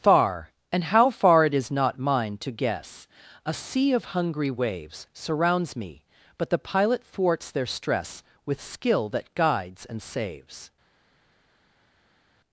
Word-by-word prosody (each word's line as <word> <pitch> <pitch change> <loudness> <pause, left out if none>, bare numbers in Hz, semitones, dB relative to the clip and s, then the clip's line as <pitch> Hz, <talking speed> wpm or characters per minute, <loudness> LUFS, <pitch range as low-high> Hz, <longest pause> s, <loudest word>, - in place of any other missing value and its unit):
Far, - - +5 0.2
and 180 -1 0
how 230 +8 +6
far 170 -8 +7
it 150 - 0
is 135 -4 0
not 135 -2 0
mine 125 -7 -1
to 120 - -6
guess, 115 - -5 0.4
A 155 - -2
sea 265 - 0
of 235 -6 -2
hungry 160 -5 -1
waves 110 - -5
Surrounds 170 0 0
me, 80 - -11 0.3
but - - -2
the - - +3
Pilot 205 +6 +1
thwarts 175 -4 -1
their 135 -4 -2
stress - - -3 0.2
With 140 -1 -4
skill 225 - -1
that - - -6
guides 120 - 0
and 115 -3 -10
saves. - - -9
145 Hz, 140 wpm, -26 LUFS, 120-180 Hz, 0.4 s, far